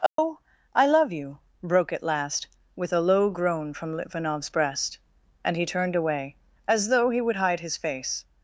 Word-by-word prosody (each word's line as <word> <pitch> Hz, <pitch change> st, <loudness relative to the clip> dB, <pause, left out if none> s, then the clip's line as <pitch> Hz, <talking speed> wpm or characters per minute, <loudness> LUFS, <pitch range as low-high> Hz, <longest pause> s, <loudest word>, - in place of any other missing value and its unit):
'Oh! 315 Hz, 0 st, +1 dB, 0.3 s
I 270 Hz, -, +7 dB
love 315 Hz, +1 st, +5 dB
you!' 145 Hz, -3 st, -8 dB, 0.2 s
broke 180 Hz, 0 st, +2 dB
at -, -, -4 dB
last 150 Hz, -2 st, -1 dB, 0.3 s
with 180 Hz, -1 st, -5 dB
a 175 Hz, -, +3 dB
low 190 Hz, +4 st, +5 dB
groan 175 Hz, -5 st, -1 dB
from 160 Hz, 0 st, -6 dB
Litvinov's 155 Hz, -3 st, -4 dB
breast, 150 Hz, -4 st, 0 dB, 0.5 s
and 170 Hz, -, 0 dB
he 175 Hz, -, +1 dB
turned 180 Hz, +1 st, -1 dB
away, 145 Hz, -4 st, -1 dB, 0.3 s
as 220 Hz, -2 st, +3 dB
though 250 Hz, 0 st, +5 dB
he 245 Hz, 0 st, +1 dB
would 230 Hz, -2 st, 0 dB
hide 185 Hz, -2 st, +1 dB
his 165 Hz, -2 st, -4 dB
face. 130 Hz, -1 st, -4 dB
175 Hz, 180 wpm, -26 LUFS, 155-200 Hz, 0.5 s, I